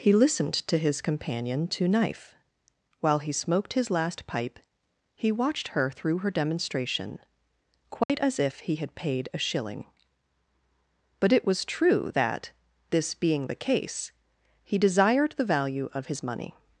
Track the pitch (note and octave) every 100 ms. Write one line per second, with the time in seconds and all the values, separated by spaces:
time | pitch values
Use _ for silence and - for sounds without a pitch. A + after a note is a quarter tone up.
0 | G#3 G3+ C#4 - D3+ - - E3 D#3 C#3+
1 | - D3+ - A#2 A#2+ C3 E3+ - F3+ A3
2 | A3 - - _ _ _ _ _ _ _
3 | D#3 D3+ D3 C#3+ - F3+ - C4 A#3+ F3
4 | E3 - - B2 B2 - _ _ _ _
5 | _ _ A3 A3 C4 D#4 - D#3 C3 -
6 | D#3+ F3 G3+ F3 D3+ E3+ - C#3 B2 -
7 | G2+ - _ _ _ _ _ _ _ -
8 | - C#4 C#4 - C#3 - - D3+ D3 -
9 | D#3+ C3 C3 D3+ - D#3 G#2+ G2+ - _
10 | _ _ _ _ _ _ _ _ _ _
11 | _ _ G3+ B3+ - F#3+ - - F4 E3+
12 | - - A2+ - - _ _ _ _ E3
13 | D#3 - E3+ D3+ C3 C3 - A#3+ - -
14 | - _ _ _ _ _ _ G3 G3 F3+
15 | G3 C4 D4 - A3 D3 C#3 C3+ C3+ C3+
16 | C3 C#3+ B2 A#2 - - _ _